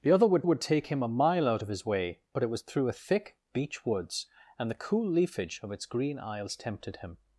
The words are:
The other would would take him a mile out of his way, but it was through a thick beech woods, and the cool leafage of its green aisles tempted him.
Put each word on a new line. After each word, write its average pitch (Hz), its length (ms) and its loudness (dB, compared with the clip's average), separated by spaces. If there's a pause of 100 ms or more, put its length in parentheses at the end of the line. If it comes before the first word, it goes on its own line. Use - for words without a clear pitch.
The 139 80 4
other 190 140 8
would 180 200 4
would 170 220 2
take 151 260 2
him 139 160 -2
a 117 60 -2
mile 147 380 2
out 113 160 2
of 107 60 -6
his 101 180 -6
way, 92 360 -2 (120)
but - 80 -2
it 120 80 0
was 113 120 -4
through 135 260 -2
a 113 60 0
thick - 440 -2 (160)
beech - 320 -6
woods, 95 420 -2 (300)
and 117 140 -4
the - 100 -8
cool 220 260 0
leafage 170 540 0
of 101 120 -8
its - 120 -10
green 139 340 -4
aisles 104 360 -6
tempted - 420 -8
him. 87 200 -12 (220)